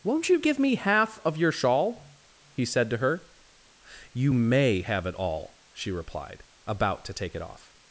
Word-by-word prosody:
Won't 305 - 0
you 360 -2 +6
give 300 -3 +2
me 270 -3 +4
half 215 +2 +2
of 160 -1 0
your 165 -1 +3
shawl?" 145 - 0 0.3
he 125 -4 -2
said 120 -1 +1
to 120 - -1
her. 165 +6 -1 0.8
"You 135 +3 +2
may 120 -3 +4
have 95 -2 -3
it 90 - -5
all," 90 -5 -6
she - - -6
replied, 85 -3 -10 0.2
about - - -2
to - - -9
take - - -7
it - - -7
off. - - -16
140 Hz, 180 wpm, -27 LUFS, -, 0.8 s, you